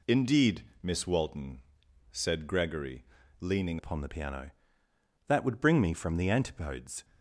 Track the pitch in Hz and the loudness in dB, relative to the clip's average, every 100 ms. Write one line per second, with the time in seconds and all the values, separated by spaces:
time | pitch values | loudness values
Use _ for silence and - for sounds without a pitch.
0 | - 127 123 147 123 87 - - 90 85 | 2 2 4 6 6 4 -10 -10 -4 -4
1 | - 87 78 73 67 64 _ _ _ _ | 0 0 0 -4 -12 -14 _ _ _ _
2 | - - - 82 76 92 85 76 69 64 | -16 -4 -2 -2 0 0 0 -2 -8 -10
3 | _ - _ _ 90 98 90 82 - 78 | _ -20 _ _ -2 0 0 -4 -4 -6
4 | 69 85 71 67 67 _ _ _ _ _ | -6 -6 -6 -8 -12 _ _ _ _ _
5 | _ _ - 143 - 117 151 165 90 82 | _ _ -2 0 0 2 4 4 4 0
6 | 87 85 92 117 131 - 76 65 64 - | -2 0 2 0 0 -6 -8 -8 -12 -16
7 | - _ | -16 _